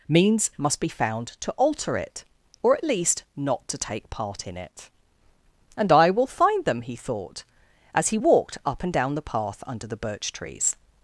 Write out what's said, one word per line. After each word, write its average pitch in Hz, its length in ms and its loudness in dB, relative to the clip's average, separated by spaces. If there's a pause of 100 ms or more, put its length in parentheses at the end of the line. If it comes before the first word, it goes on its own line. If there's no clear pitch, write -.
Means 196 500 4
must 143 220 -2
be 170 80 -4
found 117 400 -4 (140)
to - 100 -6
alter 254 460 0
it, - 280 -8 (380)
or 240 120 6
at - 80 -8
least 208 400 0 (120)
not 139 320 -2
to - 100 -8
take - 320 -8
part - 380 -8
in 90 100 -10
it. - 320 -14 (880)
"And 208 140 2
I 160 180 8
will 233 180 2
find 381 380 2
them," 120 160 0
he 120 140 -8
thought, 104 480 -8 (500)
as - 160 2
he 220 80 0
walked 233 500 4
up 127 180 -4
and 180 100 -2
down 139 220 0
the 151 60 -4
path 107 460 -4
under 117 200 -10
the 110 80 -6
birch 104 360 -8
trees. - 440 -4 (280)